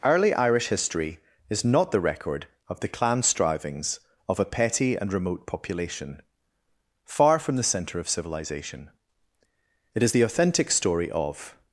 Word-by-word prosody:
Early 190 +6 +5
Irish 120 -1 +2
history 80 0 -2 0.3
is 105 -1 -2
not 120 - +3
the - - +3
record - - -3 0.2
of - - -9
the - - -4
clan 120 +1 0
strivings 75 - +1 0.3
of - - -2
a - - +3
petty 115 +2 +1
and 100 -1 -5
remote 90 -2 -3
population, 85 -5 -7 0.8
far 155 +2 +5
from 155 -3 -3
the 125 -3 +2
centre 90 -2 -2
of 85 - -8
civilization. 80 -3 -5 1.0
It 110 - -3
is 120 -2 +4
the 120 - +4
authentic 170 +6 +3
story 85 0 +2
of 75 0 -6
105 Hz, 150 wpm, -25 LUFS, 85-125 Hz, 1.0 s, Early